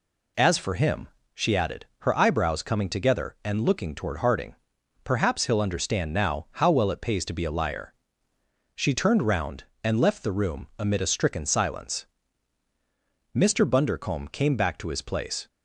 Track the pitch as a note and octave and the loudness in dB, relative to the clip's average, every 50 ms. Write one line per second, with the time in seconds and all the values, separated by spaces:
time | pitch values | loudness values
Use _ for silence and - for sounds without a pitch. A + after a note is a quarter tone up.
0 | _ _ _ _ _ _ _ - B2 D#3+ F3 - - G2 F2+ E2+ C#3 C#3+ D2+ A1 | _ _ _ _ _ _ _ 4 4 4 4 2 -2 -4 0 0 0 0 0 -2
1 | - - _ _ _ _ _ - - - G#2 F#2 E2+ D#2 - - - _ _ _ | -8 -16 _ _ _ _ _ -4 0 0 2 2 0 -2 -4 -10 -14 _ _ _
2 | - C3 - B2 F3+ A3+ E3 A#2 F#2 E2 D#2+ - - - A#2 G#2 G2+ F2 - G2 | -2 0 2 4 2 2 2 2 2 0 0 -2 -2 -2 -2 -2 -2 -2 -4 0
3 | F#2 B2+ B2+ - C#2+ - - _ _ G#2 G#2 G#2 A2+ E3 G3 - - D#2+ D2 - | 2 2 2 2 -2 -8 -10 _ _ -4 -2 0 2 0 0 0 -2 -8 -6 -6
4 | - E2 C#2+ D#2 A#2+ B2 A2+ E2 A#1 G#1 - _ _ _ _ _ _ _ _ _ | -6 -6 -4 0 2 2 2 2 -2 -8 -12 _ _ _ _ _ _ _ _ _
5 | _ - B2+ A2+ F3 A#3 A#3+ - - - A#2 G#2 G#2+ G2 F2 E2 - - A2 F#2+ | _ -2 0 2 2 0 0 -2 0 0 2 2 2 0 -2 -4 -4 -2 -2 -2
6 | E2+ D#2 D#2 G2+ G#2 E2+ D2 D2+ - _ - - D3+ F3 E3 C3 G#2+ G2 F2 - | -2 -2 0 0 0 0 0 -4 -6 _ -4 2 2 4 4 4 2 2 0 -2
7 | - - G#2+ F#2 - - F2 E2+ E2+ D#2 D2+ E2 D#2+ D2+ C2 A1 G1+ - _ _ | -2 -2 -2 -2 -2 -4 -4 -4 -2 -2 -2 -2 -2 -2 -4 -6 -10 -12 _ _
8 | _ _ _ _ _ _ _ _ _ _ _ _ _ _ _ - - D3+ C3 - | _ _ _ _ _ _ _ _ _ _ _ _ _ _ _ -2 -2 0 0 2
9 | - G3 A#3+ G#3 B2+ G#2+ G2+ E2+ D2+ C#2 - D2 - _ _ _ - A2+ A2 A2 | 2 4 4 4 4 2 2 0 0 -4 -8 -12 -16 _ _ _ -2 0 2 4
10 | C#3+ G3+ - - - A2 F2+ G2+ G#2 F2 D2 C2 A#1 - - - G#2+ G#2 G#2 G2 | 4 2 2 0 -4 -2 0 0 0 0 -2 -6 -12 -14 -8 -4 0 0 0 0
11 | F#2+ - - - - A#2+ - F2+ D2+ - - A#2 G2 D#2+ C2 G1+ G1+ - - - | 0 -2 0 0 0 0 0 -2 -4 -2 0 0 0 0 -2 -8 -10 -8 -10 -10
12 | - _ _ _ _ _ _ _ _ _ _ _ _ _ _ _ _ _ _ _ | -10 _ _ _ _ _ _ _ _ _ _ _ _ _ _ _ _ _ _ _
13 | _ _ _ _ _ _ _ A2+ E3+ G#3 - - G#3+ C3 C3 C3 D3+ A#2+ F2+ - | _ _ _ _ _ _ _ 2 2 2 4 2 2 4 4 4 4 2 -2 -2
14 | - G#2 E2+ C#2+ C#2+ C#2+ - - C#3 D3 C#3+ G#2 G2+ F2+ - - - E2+ C#2+ - | -4 -4 -4 -4 -6 -8 -4 0 0 0 2 2 0 -2 -2 -4 -6 -4 -4 -6
15 | - - G2 D#2 A#1+ - - - - _ _ _ | -4 -4 -4 -4 -4 -4 -8 -10 -10 _ _ _